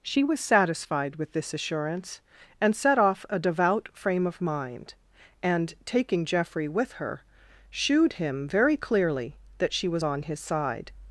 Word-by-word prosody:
She 280 - +2
was 305 0 +1
satisfied 160 - +2
with 155 +1 -7
this 160 -2 -4
assurance, 155 +3 -4 0.4
and 215 0 +4
set 275 +4 +4
off 195 -3 +4
a 200 - -1
devout 180 +4 +2
frame 180 -2 0
of 180 +1 -5
mind, 140 -7 -5 0.5
and, 170 -2 0
taking 220 -9 0
Geoffrey 170 -1 -1
with 235 - -2
her, - - -8 0.5
shewed 315 +3 +3
him 140 -5 -4
very 245 - +4
clearly 160 - 0 0.2
that - - 0
she 185 - 0
was 170 -2 -1
on 145 -1 -1
his 150 -1 -7
side. 145 -7 -4
175 Hz, 155 wpm, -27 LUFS, 155-205 Hz, 0.5 s, and